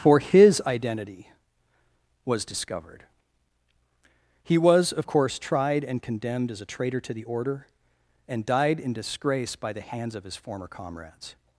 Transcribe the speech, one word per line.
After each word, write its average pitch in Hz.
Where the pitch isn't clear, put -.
For 147
his 190
identity 110
was 117
discovered; -
he 170
was, 175
of 151
course, 135
tried 147
and 127
condemned 120
as 107
a 101
traitor 127
to 120
the 110
order, 123
and 113
died 147
in 127
disgrace 127
by 107
the 104
hands 117
of 95
his 95
former 98
comrades. 82